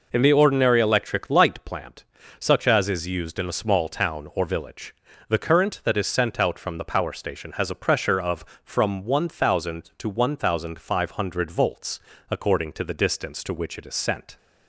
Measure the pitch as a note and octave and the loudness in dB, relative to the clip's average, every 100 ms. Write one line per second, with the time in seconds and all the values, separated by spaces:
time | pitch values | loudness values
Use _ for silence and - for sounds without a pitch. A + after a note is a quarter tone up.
0 | _ A#2+ C#3 D3 D3 C3+ B2+ A#2+ G#2+ G#2+ | _ 2 4 6 6 6 4 4 4 2
1 | - G2 - D3+ E3+ - - D#2+ - - | 0 -6 2 4 4 2 -10 -10 -12 -20
2 | _ _ - - - C#3 B2+ A2 F#2+ F2+ | _ _ -20 -8 2 2 6 4 4 -2
3 | F2 F#2 E2 - F2+ - A2 F#2+ D#2+ - | -2 -4 -4 -4 -6 -4 0 0 0 -2
4 | F#2+ D#2 D2+ - F2 F2 C2 - - _ | -2 -2 -6 -4 0 -2 -4 -14 -18 _
5 | _ - - A2 - E3+ G3 - - G#2 | _ -20 -2 -2 4 2 2 -2 -2 0
6 | F#2+ - A2+ - F#2+ - F2+ E2 - - | 0 0 -2 0 -2 -2 -8 -8 -2 -2
7 | E2+ - D2+ C#2 - - F#2 F2 - C#3+ | -2 -6 -10 -10 -12 -6 -4 -2 0 0
8 | - F#2+ F2 F2 - - _ - G#2 G2 | 2 0 0 -4 -8 -20 _ 0 0 0
9 | G2+ C#3 E3+ - B2+ F2+ E2+ E2 - _ | -2 -2 -2 0 0 2 -2 -8 -12 _
10 | A2+ G2+ B2 D3 F#2+ E2+ E2 E2 - F#2+ | -6 0 0 0 0 0 -4 -10 -4 -2
11 | E2+ - F#2+ F2 E2 F2+ A2+ - - - | -2 -4 -4 -2 -4 0 0 -2 -12 -12
12 | _ - _ G#2+ G#2 F#2 D#2+ - D#2+ D#2 | _ -20 _ -4 0 0 -2 -6 -6 0
13 | F#2+ - D#2 D2+ - E2 E2 - D2 - | -2 -2 -8 -10 -8 -6 -6 -8 -10 -6
14 | - E2 - - _ _ | -4 -4 -8 -20 _ _